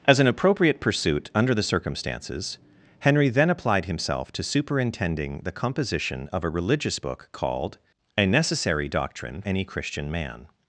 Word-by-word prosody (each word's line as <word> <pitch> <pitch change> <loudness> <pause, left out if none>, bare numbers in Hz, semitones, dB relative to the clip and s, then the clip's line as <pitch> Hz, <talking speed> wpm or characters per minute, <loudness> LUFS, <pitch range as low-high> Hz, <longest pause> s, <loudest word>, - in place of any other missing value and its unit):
As 140 0 +9
an 140 - +7
appropriate 180 - +4
pursuit 75 - 0
under 120 +4 +4
the 105 - +1
circumstances, 65 -8 -3 0.4
Henry 145 0 +6
then 145 +7 +5
applied 105 - +1
himself 80 - -3
to - - -5
superintending 115 - -1
the - - -5
composition 65 +2 -3
of 95 - -2
a 85 - 0
religious 90 - 0
book 65 - -7
called 65 +1 -4 0.4
'A 100 -2 +6
necessary 95 - +2
doctrine 95 +6 -5
any 95 -1 -1
Christian 75 -4 -6
Man. 75 -6 -7
100 Hz, 145 wpm, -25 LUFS, -, 0.4 s, As